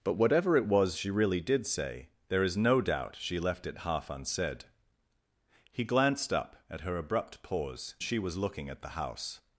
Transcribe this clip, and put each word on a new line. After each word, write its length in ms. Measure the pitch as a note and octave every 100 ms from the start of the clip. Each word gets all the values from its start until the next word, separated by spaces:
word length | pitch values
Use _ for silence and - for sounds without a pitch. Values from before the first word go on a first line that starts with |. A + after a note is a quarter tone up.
But 100 | -
whatever 440 | F2+ A2+ D#3 F#3 D3+
it 80 |
was 300 | G#2 G2+ F#2+
she 180 | D#2+ G2+
really 300 | G2+ G#2+ F#2
did 260 | E2+ C3+ -
say, 420 | - C#2 B1 C2+ _ _
there 160 | F#2+
is 120 | F#2+ F2+
no 240 | A#2 C3
doubt 360 | F2+ D2 A1 -
she 200 | - F2
left 280 | F2 F2 D#2+
it 120 | A#1+
half 320 | F2 D#2 -
unsaid. 540 | C#2 C#2 - E2 B1+ - _ _ _ _ _ _ _ _ _ _
He 120 | -
glanced 480 | A2+ B2 C#3 C#3 -
up 240 | E2 - - _
at 100 | D#2+
her 160 | F#2 F2
abrupt 460 | D2+ A2 - -
pause, 520 | - F2+ C#2 B1+ - -
she 160 | - A#2
was 180 | F#2+ E2+
looking 320 | G2 - C#2
at 140 | C2+
the 60 | D2
house. 520 | D#2+ C#2 A1 - - _